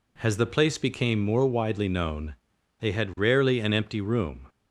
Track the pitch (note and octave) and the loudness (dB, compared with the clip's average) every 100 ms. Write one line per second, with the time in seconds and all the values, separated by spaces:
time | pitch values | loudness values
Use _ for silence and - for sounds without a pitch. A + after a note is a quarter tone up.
0 | _ - A#2 G2+ A2+ - D#3 - C3 - | _ -2 -2 0 0 2 0 0 -4 -2
1 | A#2+ A2 G2+ A#2 C3+ A#2 A2 G2+ G2+ F2+ | -2 0 0 2 2 0 -2 -2 0 0
2 | E2 D2+ D#2 - _ _ _ _ A2+ G2 | -2 -4 -8 -12 _ _ _ _ -4 -2
3 | G2+ F2+ G#2 C3+ C3 B2+ G#2+ G#2+ G#2+ A2 | -4 0 4 4 4 2 2 0 0 -4
4 | G2 A#2 E2 C2 C2 _ _ | -2 0 -2 -6 -18 _ _